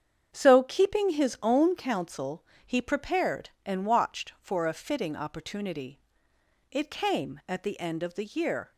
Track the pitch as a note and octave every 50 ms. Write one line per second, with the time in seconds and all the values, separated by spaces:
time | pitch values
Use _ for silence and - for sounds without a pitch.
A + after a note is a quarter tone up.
0 | _ _ _ _ _ _ - - - C#4 B3+ C4 C4 - - - F#4+ G4 - G#4+
1 | G4+ F#4+ D#4 D4 D4 A#3+ - - - A3 A#3+ C#4 D#4 F4 F#4 - - C4 A#3 F#3
2 | F3 - - - C3+ C3+ D3+ - _ _ _ - _ - - B3 B3 - D4 C#4
3 | - - E4+ F#4 E4 G3 C#3 - - - _ _ _ G3+ F#3+ F#3 G3 G#3 A#3 A3+
4 | - - - - - - - _ _ - G3+ F3 E3 D#3+ D#3+ - - - D4 B3+
5 | G#3 D#3+ D3 - D3+ D3+ - D#3+ - - - G#3 G#3 F#3+ E3 D3 C3 B2 C#3 _
6 | _ _ _ _ _ _ _ _ _ _ _ _ _ _ - C#4 D4 - - -
7 | - G#4 F4+ G3+ C#3 - C3+ C#3+ _ - F#3 F#3 - G#3 - - E3+ E3+ E3 D#3+
8 | E3+ F3 E3+ - G#3+ G#3 - D#4 E4+ C4 D#3 B2 G2+ - _